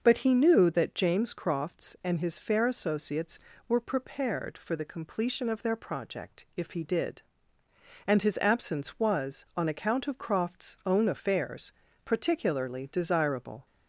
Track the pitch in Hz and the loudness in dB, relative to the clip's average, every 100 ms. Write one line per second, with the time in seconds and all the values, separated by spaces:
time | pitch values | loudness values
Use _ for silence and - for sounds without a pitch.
0 | 240 226 262 254 311 294 180 165 165 - | 6 6 4 6 6 6 6 4 0 0
1 | 175 180 233 - 185 139 156 _ - - | 0 0 -2 -4 -2 -2 -4 _ -16 -8
2 | 180 175 175 - - 214 247 247 170 151 | -4 -2 -2 -6 -2 0 0 -2 -4 -4
3 | - 147 165 - - - _ 240 - 262 | -4 -6 -6 -12 -16 -20 _ -2 0 -4
4 | - - 262 151 - - - 160 151 170 | -4 -6 -4 -2 -6 -12 -6 -6 -4 -8
5 | 160 - 240 - 233 220 226 226 - 143 | -8 -4 -4 -2 -4 -2 -4 -4 -4 -6
6 | 113 110 90 - - - 165 170 160 175 | -6 -10 -12 -16 -12 -8 -6 -6 -2 -2
7 | 139 - _ _ _ _ _ _ - - | -2 -8 _ _ _ _ _ _ -20 -10
8 | - 208 208 - 202 233 - 151 - - | 2 4 4 2 2 2 0 -4 -6 -2
9 | 220 175 135 - - - 160 156 214 254 | 0 0 -2 -8 -8 -2 -2 0 -2 0
10 | 285 262 - 196 175 - - - - 190 | -2 -8 -2 0 0 -6 -12 -6 0 2
11 | 220 143 - 190 127 120 - _ _ _ | 2 0 0 0 -2 -6 -12 _ _ _
12 | - 226 - 330 202 139 127 127 135 180 | -2 0 0 0 0 0 -2 -6 -4 -4
13 | 170 170 147 127 120 117 - _ | 0 2 2 0 -6 -14 -16 _